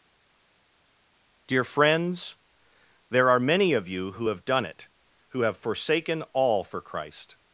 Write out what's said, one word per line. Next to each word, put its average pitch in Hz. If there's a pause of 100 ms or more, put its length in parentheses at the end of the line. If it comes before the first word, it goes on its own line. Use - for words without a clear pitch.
(1400)
Dear 127
friends, 165 (720)
there 127
are 127
many 165
of 104
you 92
who 107
have 98
done 131
it, - (420)
who 127
have 107
forsaken 156 (120)
all 120
for 87
Christ. - (160)